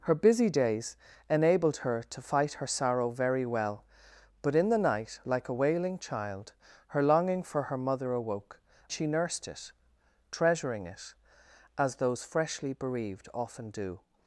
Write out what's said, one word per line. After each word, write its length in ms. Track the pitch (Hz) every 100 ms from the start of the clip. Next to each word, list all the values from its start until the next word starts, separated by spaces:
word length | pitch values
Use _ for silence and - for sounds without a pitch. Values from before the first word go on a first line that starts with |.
Her 100 | -
busy 340 | 156 214 233 226
days 480 | 147 120 110 - - - - _
enabled 480 | 156 160 180 165 139
her 240 | 131 117
to 200 | 120 -
fight 300 | - 143 147
her 120 | -
sorrow 460 | 135 - 127 123 120
very 340 | 120 127 131
well, 400 | 123 117 107 104 _ - - - - _
but 140 | 147
in 140 | 151 202
the 100 | 226
night, 400 | 175 107 110 -
like 220 | 127 127 -
a 60 |
wailing 460 | 123 139 170 185 185
child, 540 | - 113 104 98 104 _ - - _
her 160 | 147
longing 400 | 143 156 185 185
for 200 | 175 147
her 140 | 135 131
mother 340 | 131 131 131
awoke, 480 | 123 113 101 - - _ - _
she 140 | -
nursed 420 | 156 156 170 - -
it, 260 | - - _ _ _ _ _ _
treasuring 560 | - 165 165 139 110 87
it 260 | 95 - - _ - _ - - -
as 200 | 139 -
those 280 | 127 123
freshly 480 | - 160 156 - 139
bereaved 560 | 131 131 123 107 95 -
often 380 | 120 117 - 113
do. 280 | 107 98 90 _ _